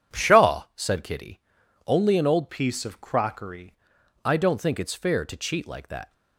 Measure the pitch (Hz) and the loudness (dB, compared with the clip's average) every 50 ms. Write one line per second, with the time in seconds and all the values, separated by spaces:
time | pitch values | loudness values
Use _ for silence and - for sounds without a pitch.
0 | _ _ - - - - 196 220 - 82 71 - - _ _ - - - 98 85 | _ _ -10 -6 4 8 8 8 8 6 2 -2 -12 _ _ -8 -4 -4 -4 -4
1 | - - 80 67 50 52 - _ _ _ _ _ _ _ _ _ _ - 123 175 | -4 -8 -10 -10 -10 -16 -18 _ _ _ _ _ _ _ _ _ _ 0 2 2
2 | 208 208 196 180 151 143 156 170 147 _ - - 139 127 117 - - 113 - _ | 4 4 2 2 2 2 2 2 0 _ -6 -2 -2 -2 -2 -4 -10 -10 -12 _
3 | - - - 123 107 107 - - 104 95 90 90 90 92 _ _ _ _ _ _ | -12 -2 -2 0 0 -2 -6 -10 -14 -14 -14 -14 -18 -20 _ _ _ _ _ _
4 | _ _ _ _ _ 123 151 160 180 185 170 - - 165 120 - 90 - - - | _ _ _ _ _ -2 0 2 2 0 0 0 -2 -2 -2 -2 -6 -8 -8 -6
5 | - 180 170 104 76 - - - - - 160 170 - - 65 67 - _ - 62 | -4 -2 -2 -2 -4 -6 -12 -10 -8 -6 -6 -8 -8 -10 -14 -14 -12 _ -12 -12
6 | - _ _ _ _ _ _ | -12 _ _ _ _ _ _